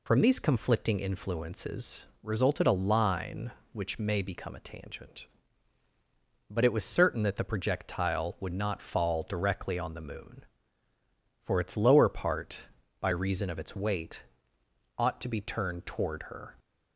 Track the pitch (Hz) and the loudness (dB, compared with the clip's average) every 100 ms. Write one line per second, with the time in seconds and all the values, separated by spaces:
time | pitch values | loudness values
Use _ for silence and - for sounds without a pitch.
0 | - 120 220 254 - 127 - 117 113 101 | 2 4 6 4 4 2 2 2 2 0
1 | 95 95 - 85 80 92 - 95 - - | -2 -4 -4 -4 -4 -4 -4 0 -2 -2
2 | - _ 110 110 131 147 156 95 95 110 | -8 _ -6 2 2 4 2 4 4 4
3 | 107 87 98 107 113 - _ 110 98 - | 4 0 -4 -8 -8 -10 _ -6 -6 -4
4 | 107 107 98 87 - - - - - - | -2 0 -2 -6 -10 -12 -14 -14 -14 -14
5 | - - - _ _ _ _ _ _ _ | -14 -16 -18 _ _ _ _ _ _ _
6 | _ _ _ _ _ 107 120 107 - - | _ _ _ _ _ 2 2 4 4 6
7 | 175 123 107 - - 107 101 90 - - | 4 4 0 0 -2 -2 -2 -2 -4 -2
8 | 87 82 85 - 92 90 104 101 - 98 | 0 0 -4 -4 -4 -2 -2 -4 -4 0
9 | 85 82 78 87 98 98 - 90 85 80 | 0 0 -2 -2 0 -2 -4 -4 -4 -8
10 | 76 71 - - - _ _ _ _ _ | -10 -10 -12 -20 -20 _ _ _ _ _
11 | _ _ _ _ - 92 87 - 113 147 | _ _ _ _ 0 0 0 2 6 8
12 | 110 - 85 78 - - - - _ _ | 6 2 -2 -2 -6 -14 -14 -20 _ _
13 | 98 87 95 95 92 82 - 98 104 92 | -2 0 2 0 0 -4 -8 -4 -2 -2
14 | 82 - - _ _ _ _ _ _ - | -4 -14 -18 _ _ _ _ _ _ -2
15 | 123 - 127 113 - - 92 87 - - | -2 0 -4 -4 -4 -2 -4 -4 -8 -4
16 | 90 78 - - - - _ _ _ | -2 -4 -10 -12 -14 -20 _ _ _